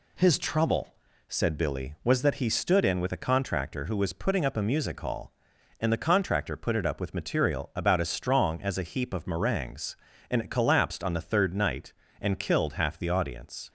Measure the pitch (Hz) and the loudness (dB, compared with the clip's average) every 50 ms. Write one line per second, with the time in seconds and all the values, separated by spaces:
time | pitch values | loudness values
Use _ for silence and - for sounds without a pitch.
0 | _ _ _ - 180 180 147 - - - - 156 160 139 95 69 - - _ _ | _ _ _ 4 6 6 6 4 -2 -2 0 0 2 4 2 0 0 -4 _ _
1 | _ _ _ _ _ _ - - 104 85 78 73 82 73 69 67 65 67 76 _ | _ _ _ _ _ _ -2 2 2 2 2 2 0 0 0 -2 -4 -6 -8 _
2 | - 117 131 120 127 147 135 - 120 113 - - - - 180 202 147 101 92 90 | 2 2 4 4 4 0 2 2 -2 -2 -2 -2 0 2 2 4 4 4 2 2
3 | 87 92 92 90 - - 127 131 139 - - 71 67 69 - 73 71 85 110 101 | 0 -2 -4 -4 0 0 0 0 0 0 -2 -2 -2 -4 -6 -6 -4 -2 0 0
4 | 98 92 - _ - 185 190 190 156 139 - 113 101 107 135 156 127 92 69 - | 0 -2 -2 _ -2 0 0 2 0 0 0 0 0 0 0 0 -2 -4 -6 -6
5 | - 65 55 55 - - _ _ _ _ _ _ _ _ _ _ 113 113 117 - | -6 -6 -6 -6 -8 -14 _ _ _ _ _ _ _ _ _ _ 0 0 0 0
6 | - 160 175 202 190 - 90 73 73 - 78 - - 120 113 110 87 78 71 - | 2 2 2 2 2 2 0 0 0 -2 -8 -4 -2 -2 -2 0 0 -2 -2 -2
7 | 92 - - 87 - - - 156 147 92 73 65 - - _ - 85 104 92 85 | -6 -4 -4 -6 -6 -2 -2 0 0 0 0 -2 -6 -6 _ 0 2 2 4 4
8 | 85 - - - - 127 131 135 104 80 82 85 - 98 87 95 87 - - 131 | 2 -2 -2 -4 -2 0 2 2 2 2 0 -2 -4 -4 -2 -2 -6 -4 -4 -4
9 | 123 - - 85 - 90 85 82 98 123 120 80 65 58 57 67 - - - _ | -4 -2 -4 -6 -4 -4 -2 0 0 0 -2 -2 -4 -6 -8 -10 -10 -10 -10 _
10 | _ - - - - _ 123 120 - - - 123 117 131 160 143 90 - - - | _ -20 -20 -20 -6 _ -2 0 0 0 0 2 2 4 4 4 2 0 -4 -6
11 | 90 92 87 82 - - - 104 98 90 90 101 107 87 64 69 - - _ _ | -4 -2 -2 -2 -2 0 2 2 2 2 2 0 0 0 -2 -4 -10 -14 _ _
12 | _ _ _ - - 104 98 - - - 180 123 82 76 - - 82 76 - - | _ _ _ -4 -2 -2 -2 -2 0 0 2 2 2 0 0 -2 -2 -2 -2 -4
13 | 87 85 87 95 82 71 60 58 62 - - - - - | -2 0 0 0 0 -2 -6 -10 -14 -14 -14 -16 -14 -14